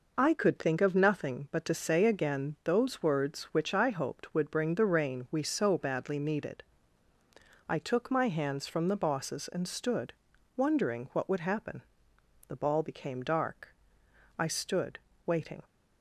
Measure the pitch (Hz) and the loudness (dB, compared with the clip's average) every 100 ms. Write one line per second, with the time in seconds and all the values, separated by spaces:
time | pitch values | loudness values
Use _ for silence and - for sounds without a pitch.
0 | _ - 277 320 180 - 175 160 196 180 | _ 2 4 6 2 2 0 4 4 6
1 | 196 196 143 127 143 165 - 165 - 165 | 4 4 -6 -6 -4 -4 -2 -2 2 4
2 | 220 196 151 139 139 151 - 190 254 - | 4 2 0 0 -4 -4 0 2 2 0
3 | 165 139 139 - - 160 - 190 247 175 | 0 2 0 -4 -2 0 0 0 0 0
4 | 123 - - 165 151 156 156 175 220 165 | -4 -6 -4 -2 0 0 0 2 2 2
5 | 143 127 127 160 143 - 208 165 139 127 | 0 -4 -4 -4 -2 0 2 2 0 -4
6 | 127 147 147 151 - - - _ _ _ | -4 -4 -2 -2 -4 -12 -18 _ _ _
7 | _ _ _ - _ - - 165 - 240 | _ _ _ -20 _ -18 -4 -4 0 -2
8 | - 262 254 160 143 139 - 170 170 202 | 0 0 2 0 -2 -4 -4 -2 0 2
9 | 165 139 - 143 - 175 180 - 247 202 | 0 0 -4 -8 -8 -6 -6 -4 -2 -2
10 | 117 - _ _ _ - 277 311 151 117 | -4 -14 _ _ _ -2 0 2 0 -2
11 | 120 165 - 190 170 208 - 123 _ _ | -4 -4 -2 -2 0 -4 -4 -12 _ _
12 | _ _ _ _ - 143 147 151 156 - | _ _ _ _ -14 -4 0 0 -2 -8
13 | 147 127 127 160 120 - - _ _ _ | -8 -6 -2 -2 -2 -6 -20 _ _ _
14 | _ _ - - 160 - - 185 - - | _ _ -14 -4 -2 -2 -2 -2 -2 -8
15 | _ _ - 170 - - - _ _ _ | _ _ -2 -2 -2 -14 -18 _ _ _